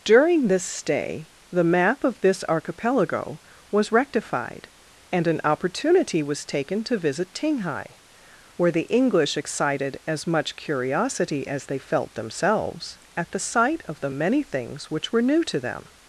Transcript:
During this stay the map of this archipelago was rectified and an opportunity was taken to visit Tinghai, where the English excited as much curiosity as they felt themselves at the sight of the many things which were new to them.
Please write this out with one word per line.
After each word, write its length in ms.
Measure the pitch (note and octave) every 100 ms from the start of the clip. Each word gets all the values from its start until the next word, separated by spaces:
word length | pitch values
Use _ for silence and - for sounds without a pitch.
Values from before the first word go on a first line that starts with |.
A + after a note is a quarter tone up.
During 440 | - A3+ D#4+ E4+ A#3
this 160 | F#3
stay 640 | - - - C#3 - G2+ D#3+ - -
the 120 | F3+
map 400 | E3+ F3 F3+ -
of 160 | C#4 G#3
this 220 | F#3+ F#3+ -
archipelago 880 | D#3+ - - A#3 C4 F3 A2+ - D3+ - - -
was 220 | G3+ G#3
rectified 760 | A3+ C#4+ A3+ - B2+ A2+ - - - - - -
and 160 | F3+ E3+
an 120 | D#3
opportunity 800 | D3+ D3+ F3+ - D4+ F4+ C#4+ E3+
was 200 | C#3+ D3
taken 400 | - D3 C#3 G3
to 120 | A3 A#3
visit 380 | D#3+ C#3 F#3
Tinghai, 640 | - D4+ C#4+ F3 A#2+ - - - - - - - -
where 140 | F3
the 160 | E3 -
English 480 | A#3 C4 F#3+ C#3+ -
excited 640 | - - D3 C#3 C#3 - -
as 180 | D#3
much 300 | - D#3+ C#3
curiosity 880 | - - C#3 B2+ D3 B3+ - F3 D3
as 200 | - C#3 -
they 100 | C3+
felt 380 | - D3+ A#2+
themselves 840 | - A2+ - E3+ G#3+ E2+ F3 - - -
at 160 | - E3+
the 60 | G3
sight 460 | - A#3+ A#3+ E4
of 140 | - D#3
the 100 | C#3
many 340 | C3+ E3 C#4+
things 480 | - C3+ A#2+ C#3+ -
which 220 | D#3 -
were 80 | A#3
new 240 | A#3+ D#4
to 160 | D#4+ D3+
them. 300 | B2 G2+ - -